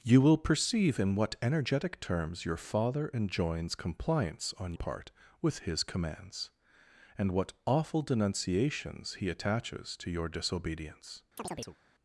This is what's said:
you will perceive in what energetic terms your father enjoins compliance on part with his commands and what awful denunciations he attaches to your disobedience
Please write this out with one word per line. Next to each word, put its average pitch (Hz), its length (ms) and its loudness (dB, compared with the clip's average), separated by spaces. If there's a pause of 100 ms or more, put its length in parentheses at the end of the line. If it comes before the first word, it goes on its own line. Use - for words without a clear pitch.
you 120 160 10
will 151 200 8
perceive 165 600 2
in 98 140 4
what 104 300 2
energetic 139 560 0
terms 85 440 -2
your 85 140 -2
father 123 540 -2
enjoins 85 640 -2
compliance - 840 -2
on 90 160 -6
part - 380 -8 (320)
with 160 180 0
his 80 240 -2
commands - 640 -6 (680)
and 98 140 0
what 92 200 0 (140)
awful 151 340 2
denunciations 107 1120 0
he 98 140 -2
attaches - 680 -4
to - 120 -8
your 85 200 -2
disobedience 80 960 -6 (800)